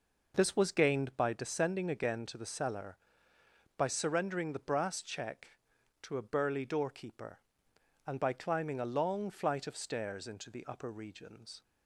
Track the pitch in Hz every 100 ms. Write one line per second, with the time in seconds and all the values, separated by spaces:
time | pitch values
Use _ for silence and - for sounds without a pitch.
0 | _ _ _ - 185 - 190 - 147 139
1 | 131 - 117 113 123 - 170 190 180 143
2 | 123 113 113 113 113 - 135 101 98 92
3 | _ _ _ _ _ _ _ - 135 -
4 | 156 165 190 180 160 135 - 143 180 -
5 | - - 113 - - - _ _ _ _
6 | - 135 107 147 143 139 127 156 139 -
7 | 120 - 113 - _ _ _ _ _ _
8 | - 135 135 127 - 160 156 135 120 131
9 | 170 196 208 - 165 143 - - - 123
10 | 104 98 101 101 - 123 - 127 123 107
11 | 107 98 107 110 113 - _ _